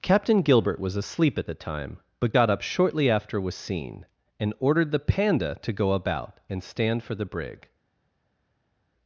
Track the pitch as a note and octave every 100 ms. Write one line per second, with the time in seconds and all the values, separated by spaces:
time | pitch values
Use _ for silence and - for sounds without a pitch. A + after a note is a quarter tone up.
0 | - G3+ - G#3+ D3 B2 G2 E2+ F#2 G2+
1 | - - D#3+ - F2 D#2+ - D2+ C#2+ E2
2 | _ _ A#2+ B2+ A2+ G2+ - - F3+ D#3
3 | C3+ G#2+ - G#2 F#2 - - F2+ B1+ G#1
4 | - _ _ _ G#2+ - C3 D#3+ D#3 D3
5 | - - G#3+ D3+ D#2 C#2+ - G2+ G2 F#2+
6 | F#2 D2+ A#1+ _ _ F#2+ - - A2+ A#2
7 | - G#2 G2+ F2+ C2+ G1+ - _ _ _
8 | _ _ _ _ _ _ _ _ _ _